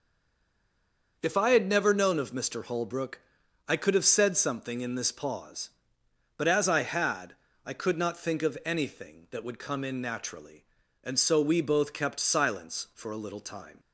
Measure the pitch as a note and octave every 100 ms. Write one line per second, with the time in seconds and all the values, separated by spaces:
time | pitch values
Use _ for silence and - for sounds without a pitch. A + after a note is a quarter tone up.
0 | _ _ _ _ _ _ _ _ _ _
1 | _ _ E3 G3 A3+ B3 F#3+ G3+ G3 G3+
2 | G3 E3 A#2 B2 - A#2 - A#2+ A2 B2+
3 | C3 - _ _ _ _ - E3+ G3 F#3+
4 | - - G3+ F3 D3+ A#2 - A#2+ B2 B2+
5 | A#2+ - C#3 G#2+ D2+ - - _ _ _
6 | _ _ _ - D3+ F#3+ F#3 D#3+ A#2+ E3+
7 | D#3 G2 F2+ - _ _ - B2+ F#3 E3
8 | F3 E3 E3 D#3 D3+ C3 E3 E3+ C3 -
9 | E2 D#2+ E2 A#2 A2+ A#2+ - C#3 C3+ C3
10 | B2 A2+ - E2 D2+ D2+ _ _ _ _
11 | B2 C3 - D#3 D3 E3+ D3 D3 C#3+ -
12 | C#3+ - - D#3+ C#3 G2 E2 - - -
13 | A2 A2 G#2 G#2 - G2+ D2+ D2 _